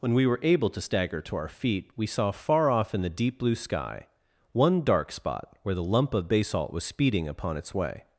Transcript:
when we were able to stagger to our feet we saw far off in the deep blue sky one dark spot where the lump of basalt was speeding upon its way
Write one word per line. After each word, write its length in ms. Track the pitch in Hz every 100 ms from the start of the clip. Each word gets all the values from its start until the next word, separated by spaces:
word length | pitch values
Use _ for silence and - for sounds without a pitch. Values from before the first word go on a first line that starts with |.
when 140 | 123
we 100 | 120
were 140 | 127 123
able 300 | 160 170 107
to 100 | -
stagger 400 | - 101 90 80
to 160 | -
our 140 | 90 78
feet 420 | - 127 95 - -
we 100 | 107
saw 240 | - 101
far 400 | - - 156 151
off 240 | 117 107
in 60 | 101
the 80 | 90
deep 300 | 82 120 123
blue 160 | 123
sky 520 | 117 - 80 60 53 - _ _ _ _
one 280 | 113 151 180
dark 300 | 135 90 73
spot 460 | - - 57 - -
where 120 | 101
the 80 | 90
lump 300 | 87 110 139
of 160 | 104 85
basalt 420 | 107 107 92 73
was 140 | 85
speeding 420 | - - 139 101 78
upon 300 | 71 90 78
its 160 | -
way 320 | 98 82 - -